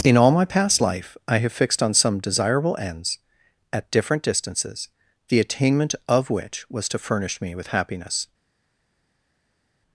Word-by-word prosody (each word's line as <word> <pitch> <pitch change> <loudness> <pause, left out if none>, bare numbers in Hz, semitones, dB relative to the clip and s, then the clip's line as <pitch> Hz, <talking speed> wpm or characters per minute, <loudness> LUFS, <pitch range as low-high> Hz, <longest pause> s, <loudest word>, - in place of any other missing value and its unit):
In 125 -4 +7
all 120 +2 +8
my 180 +5 +4
past 195 +2 +3
life 90 0 -2
I 115 -1 +3
have 120 -1 -1
fixed 135 0 +1
on 110 -2 +2
some 105 -1 +5
desirable 125 - +1
ends, 90 -3 -5 0.5
at - - -6
different - - +1
distances, - - -2 0.4
the 120 -2 +4
attainment 140 +6 +1 0.2
of 130 +2 +2
which 100 -8 -5
was - - -4
to - - -3
furnish 100 -5 -4
me 90 -2 -8
with 90 - -11
happiness. - - -3
115 Hz, 150 wpm, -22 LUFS, 95-135 Hz, 0.5 s, all